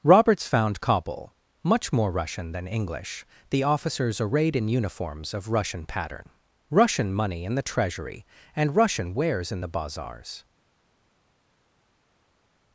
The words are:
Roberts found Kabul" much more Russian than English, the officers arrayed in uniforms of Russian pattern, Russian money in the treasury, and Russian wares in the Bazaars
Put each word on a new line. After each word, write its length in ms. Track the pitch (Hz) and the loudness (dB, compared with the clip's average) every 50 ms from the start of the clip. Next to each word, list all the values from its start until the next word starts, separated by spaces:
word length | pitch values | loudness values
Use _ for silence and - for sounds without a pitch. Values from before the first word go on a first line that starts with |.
| - | 10
Roberts 440 | 143 175 214 220 233 208 - - | 10 8 10 10 6 4 2 0
found 340 | - - 117 110 104 101 - | 0 2 2 2 2 -2 -2
Kabul" 500 | - - 110 92 - 95 73 - - - _ _ _ _ _ _ - | 2 2 2 2 2 -4 -8 -8 -10 -16 _ _ _ _ _ _ 0
much 300 | 165 214 240 - - - | 2 2 2 2 0 0
more 180 | 120 107 98 | 2 2 2
Russian 420 | 85 90 82 - - - 87 82 82 | 0 -2 -4 -4 -6 -8 -8 -6 -6
than 120 | 90 90 | -8 -6
English, 580 | 90 104 113 107 85 80 64 - - - - - _ - - _ - | -4 -4 -4 -4 -4 -6 -8 -8 -10 -12 -14 -16 _ -20 -20 _ -2
the 100 | - 139 | 0 2
officers 580 | 131 143 151 143 - 156 - - 131 117 107 - | 4 2 2 2 0 -4 -2 0 -2 -2 0 0
arrayed 360 | 117 101 117 151 156 165 139 | -2 0 2 2 2 2 2
in 120 | 127 110 | 0 0
uniforms 640 | 110 117 127 110 90 - - 92 78 76 76 78 - | 2 2 2 0 -2 -2 -6 -6 -6 -6 -10 -10 -8
of 180 | - 104 90 110 | -8 -8 -4 0
Russian 360 | 113 110 98 - - 90 80 | 0 0 0 -2 -6 -8 -8
pattern, 420 | - - 98 82 73 69 55 - - _ _ _ _ _ _ _ _ | -6 -6 -6 -6 -6 -10 -14 -14 -20 _ _ _ _ _ _ _ _
Russian 420 | 147 185 240 226 - - 117 95 95 | 4 4 4 4 4 -2 -2 0 0
money 320 | 104 107 98 90 85 87 | 0 -2 -2 -4 -6 -4
in 80 | 95 120 | -4 -4
the 80 | 139 | -4
treasury, 640 | - - - - 104 90 - - 76 64 - - - _ - - - - _ | -4 -2 -2 0 -2 0 -2 -6 -10 -10 -12 -14 -18 _ -20 -20 -20 -10 _
and 200 | 160 151 147 139 | -2 -2 0 4
Russian 380 | 202 226 208 - - 95 87 92 | 2 2 2 2 -4 -4 -4 -2
wares 380 | 120 160 170 123 92 87 - | -2 0 0 0 -2 -4 -4
in 100 | 110 90 | -6 -6
the 80 | 92 | -6
Bazaars 760 | 85 85 85 76 73 - 80 69 58 58 57 57 - - - - _ _ _ _ _ _ _ _ _ _ _ _ _ _ _ _ _ _ _ _ _ _ _ _ _ _ _ _ _ _ _ _ _ _ _ _ _ _ _ _ _ _ _ _ _ | -4 -4 -4 -6 -4 -8 -10 -10 -10 -12 -14 -14 -16 -16 -16 -18 _ _ _ _ _ _ _ _ _ _ _ _ _ _ _ _ _ _ _ _ _ _ _ _ _ _ _ _ _ _ _ _ _ _ _ _ _ _ _ _ _ _ _ _ _